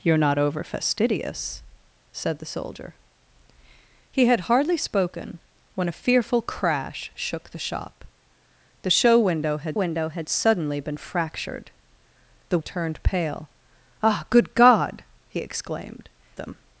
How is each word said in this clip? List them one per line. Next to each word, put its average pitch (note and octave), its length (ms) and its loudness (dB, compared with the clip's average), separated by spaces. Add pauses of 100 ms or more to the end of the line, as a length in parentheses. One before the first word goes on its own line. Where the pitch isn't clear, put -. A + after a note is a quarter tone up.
"You're D#3+ 160 4
not D3 200 2
over D3 260 0
fastidious," - 960 -4 (500)
said D#3 280 -4
the E3 60 -12
soldier. - 500 -10 (1120)
He C4 160 4
had A3+ 160 4
hardly D4 360 2
spoken - 640 -4 (360)
when F3+ 120 0
a E3 60 -4
fearful B3 480 2
crash D3 760 -4
shook - 360 -8
the E3 80 -10
shop. - 440 -8 (800)
The F#3+ 80 -4
show A#3 300 6
window D#3+ 380 2
had D3+ 220 -4
window E3 360 -2
had D#3+ 200 -8
suddenly D#3 520 0
been D3 160 -6
fractured. - 760 -6 (800)
The F3 100 2
turned D#3+ 440 -4
pale. D#3 460 -2 (540)
"Ah, G#3 260 2
good A#3 260 6
God!" A#3 480 6 (260)
he - 100 -6
exclaimed, - 680 -10 (260)
"them!" - 200 -2 (240)